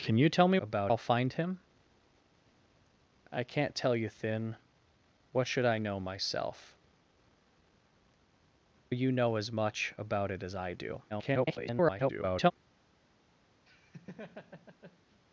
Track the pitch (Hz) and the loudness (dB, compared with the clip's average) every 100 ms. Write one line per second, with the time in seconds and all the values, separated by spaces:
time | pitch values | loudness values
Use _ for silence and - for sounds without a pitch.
0 | - 113 156 - 180 190 107 110 101 113 | 2 4 4 6 6 4 2 -2 2 0
1 | - 120 127 - 170 185 _ _ _ _ | 2 2 2 -2 -4 -6 _ _ _ _
2 | _ _ _ _ _ _ _ _ _ _ | _ _ _ _ _ _ _ _ _ _
3 | _ _ - - 120 147 143 - 135 117 | _ _ -8 -6 -2 -2 -2 0 0 0
4 | 110 - 110 110 113 113 _ _ _ _ | -2 -4 -4 -2 -4 -8 _ _ _ _
5 | _ _ _ 123 123 - 123 110 107 98 | _ _ _ -2 0 2 2 2 0 -4
6 | 92 98 - - - - - - _ _ | -6 -6 -4 -2 -4 -8 -20 -20 _ _
7 | _ _ _ _ _ _ _ _ _ _ | _ _ _ _ _ _ _ _ _ _
8 | _ _ _ _ _ _ _ _ _ 123 | _ _ _ _ _ _ _ _ _ 0
9 | 131 127 120 110 107 110 107 - - - | 2 4 2 2 -2 -2 -2 -2 -6 -6
10 | 104 104 98 92 92 95 92 87 - - | -4 -2 -2 -4 -6 -6 -6 -6 -8 -10
11 | - 104 - 135 131 - - 120 165 98 | -8 -8 -2 0 0 -4 -6 2 2 2
12 | - - 95 92 175 - _ _ _ _ | -2 0 0 2 2 0 _ _ _ _
13 | _ _ _ _ _ _ _ - _ - | _ _ _ _ _ _ _ -20 _ -20
14 | - 185 196 214 - 185 - - 185 _ | -18 -16 -16 -18 -20 -20 -20 -20 -20 _
15 | _ _ _ | _ _ _